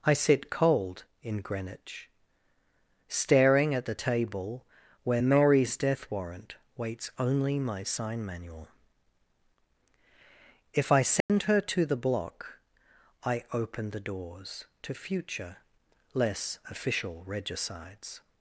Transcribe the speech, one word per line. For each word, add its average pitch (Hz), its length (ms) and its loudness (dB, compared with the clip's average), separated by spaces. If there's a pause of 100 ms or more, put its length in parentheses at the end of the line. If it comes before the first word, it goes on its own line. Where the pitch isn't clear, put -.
I 151 100 4
sit - 360 2
cold 110 540 2 (180)
in 107 200 -4
Greenwich, - 680 -8 (960)
staring 139 680 4
at 127 100 -4
the 110 120 -4
table 113 680 -2 (380)
where 120 180 2
Mary's 139 560 6
death 135 320 -2
warrant 92 460 -8 (220)
waits 113 420 -6
only 139 400 2
my 113 240 -2
sign 113 420 -4
manual. 85 440 -10 (2000)
If - 200 2
I 135 100 8
send - 420 2
her 208 180 4
to - 220 0
the 143 120 2
block, 120 640 -4 (640)
I 120 280 -2
open 113 380 -4
the 107 100 -8
doors 95 680 -10 (180)
to 139 100 -8
future, 107 640 -8 (560)
less 113 460 -2 (100)
official 87 560 -4
regicides. 95 960 -10 (200)